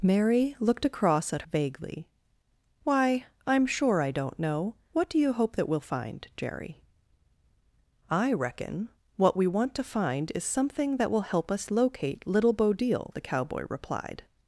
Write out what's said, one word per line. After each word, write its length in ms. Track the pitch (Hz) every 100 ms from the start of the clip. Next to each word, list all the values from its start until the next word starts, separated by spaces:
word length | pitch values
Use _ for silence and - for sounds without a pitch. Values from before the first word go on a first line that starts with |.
Mary 540 | 185 196 214 240 269 277
looked 240 | 220 240
across 480 | 269 - 190 151 -
at 120 | 147 -
vaguely. 560 | 156 143 131 - - - _ _ _ _ _ _ _
"Why, 420 | - 269 262 254 - _ -
I'm 180 | 269 262
sure 340 | - 277 180
I 120 | 139
don't 260 | 139 135 -
know. 380 | 160 151 190 - _
What 180 | 320 359
do 80 | 320
you 160 | 285
hope 220 | 233 226 -
that 120 | 160
we'll 120 | 151
find, 480 | - 131 110 - - -
Jerry?" 460 | 127 - - 151 _ _ _ _ _ _ _ _ _ _ _ _ _
"I 200 | 165 254
reckon 580 | 202 123 - - 170 226 _ _ -
what 200 | 190 185
we 120 | 185
want 260 | 190 254
to 100 | -
find 480 | 254 226 160 135 156 -
is 80 |
something 540 | - - 277 - 285 269
that 120 | 208
will 120 | 214
help 280 | 196 175 -
us 220 | 196 -
locate 560 | 208 254 - 139 - -
Little 260 | 196 233
Bodil," 580 | 220 214 196 247 202 - -
the 60 |
cowboy 440 | - 135 127 - -
replied. 540 | 127 - 139 - - _ _